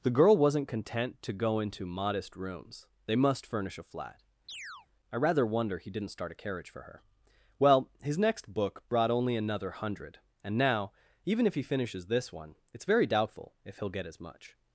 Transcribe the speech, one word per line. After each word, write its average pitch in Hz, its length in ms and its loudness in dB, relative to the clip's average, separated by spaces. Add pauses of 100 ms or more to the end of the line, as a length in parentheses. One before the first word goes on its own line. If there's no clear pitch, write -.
The 127 80 2
girl 165 240 8
wasn't 147 320 4
content 117 540 -4
to 117 120 -6
go 110 260 0
into 101 260 -4
modest 95 500 -4
rooms 92 520 -10 (180)
they 110 100 0
must 131 300 4
furnish 98 320 -4
a 92 60 -14
flat. 65 380 -12 (920)
I 117 40 -6
rather 147 280 4
wonder 107 320 0
he 98 140 -10
didn't 101 240 -6
start 87 160 -6
a - 120 -18
carriage 92 280 -6
for - 140 -16
her. - 180 -18 (580)
Well, 135 320 6 (100)
his 147 160 -2
next 208 360 0
book 98 340 -2
brought 117 240 2
only 123 240 2
another 107 360 -2
hundred, 101 480 -8 (240)
and 104 140 -4
now, 117 360 0 (320)
even 226 200 2
if 190 100 2
he 139 80 -2
finishes 117 420 -4
this 120 260 -2
one, 78 240 -14 (180)
it's - 120 -16
very 214 200 4
doubtful 107 500 -2 (100)
if 98 140 -16
he'll 104 100 -4
get 90 180 -6
as 82 140 -16
much. - 340 -16 (200)